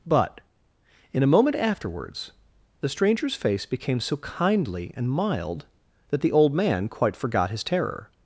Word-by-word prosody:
But, - - +2 0.7
in 130 - +2
a 135 +2 +5
moment 285 +10 +6
afterwards, 195 - -4 0.5
the 140 - -1
stranger's 220 - +1
face 100 - -1
became 130 0 -2
so 145 +6 -2
kindly 150 - -1
and 125 0 -2
mild 175 - -2 0.4
that 145 -1 -1
the 165 - +2
old 150 -1 +6
man 155 - +1
quite - - 0
forgot 105 -7 0
his 110 -1 -4
terror. 180 - -3
140 Hz, 155 wpm, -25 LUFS, -, 0.7 s, moment